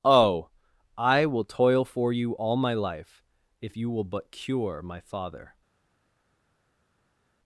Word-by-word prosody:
Oh! 115 Hz, -11 st, +6 dB, 0.5 s
I 130 Hz, +6 st, +5 dB
will 120 Hz, -7 st, -1 dB
toil 125 Hz, +5 st, +3 dB
for 120 Hz, -1 st, -1 dB
you 120 Hz, -1 st, -1 dB
all 110 Hz, +2 st, -1 dB
my 125 Hz, -2 st, +1 dB
life, 100 Hz, -5 st, -6 dB, 0.4 s
if 110 Hz, -1 st, -12 dB
you 115 Hz, +1 st, -4 dB
will 110 Hz, -3 st, -3 dB
but 100 Hz, +2 st, -8 dB
cure 130 Hz, -4 st, -4 dB
my 90 Hz, -1 st, -12 dB
father!" 90 Hz, 0 st, -11 dB
115 Hz, 130 wpm, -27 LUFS, 100-125 Hz, 0.5 s, Oh